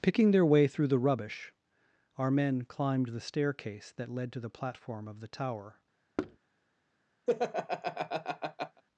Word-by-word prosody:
Picking 205 Hz, +3 st, +6 dB
their 190 Hz, -3 st, +8 dB
way 150 Hz, -2 st, +8 dB
through 145 Hz, +2 st, +1 dB
the 135 Hz, 0 st, +4 dB
rubbish, 125 Hz, -5 st, -1 dB, 0.6 s
our 130 Hz, 0 st, 0 dB
men 135 Hz, -2 st, +2 dB
climbed 135 Hz, -1 st, -1 dB
the 115 Hz, 0 st, -7 dB
staircase 130 Hz, -8 st, -4 dB
that 120 Hz, -1 st, -7 dB
led 125 Hz, 0 st, -5 dB
to 130 Hz, -, -8 dB
the 115 Hz, -1 st, -8 dB
platform 115 Hz, -3 st, -9 dB
of 105 Hz, 0 st, -14 dB
the 110 Hz, -, -13 dB
tower. 110 Hz, -4 st, -7 dB
130 Hz, 125 wpm, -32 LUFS, 115-140 Hz, 0.6 s, their